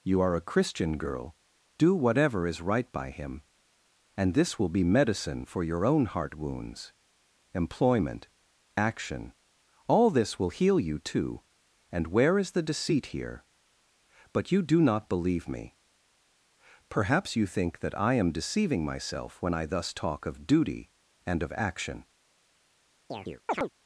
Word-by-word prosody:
You 95 0 +2
are 95 -1 +3
a 85 - 0
Christian 95 - 0
girl, 60 -3 -7 0.4
do 170 +5 +6
whatever 120 - +3
is 85 0 -5
right 115 +7 0
by 65 - -7
him; 65 -1 -11 0.7
and 95 -2 +1
this 160 +5 +3
will 90 - +1
be 90 +2 +3
medicine 100 - +1
for 90 - -5
your 85 +3 -2
own 145 0 +5
heart 90 - -5
wounds; 70 -4 -9 0.6
employment, 105 +6 +1 0.5
action, - - -2 0.5
all 230 +2 +7
this 115 - +1
will 90 -2 -1
heal 190 0 +5
you 75 -2 -3
too, - - -4 0.5
and 85 -2 -2
where 130 - +5
is 190 -2 -1
the 180 - +1
deceit 155 -2 0
here? - - -9 0.9
But - - -2
you 195 +2 +5
do 165 -1 +4
not 110 -8 +3
believe 90 -3 -1
me. 65 - -9 1.1
Perhaps - - +1
you 110 -2 +3
think 90 -1 -3
that - - -5
I 115 +6 +3
am 90 -10 +3
deceiving 85 - 0
myself 65 -3 -7
when 90 -1 0
I 80 -1 -2
thus - - -3
talk - - -5
of - - -9
duty - - +2 0.3
and - - -1
of - - -4
action. - - -4
95 Hz, 145 wpm, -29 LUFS, 80-135 Hz, 1.1 s, all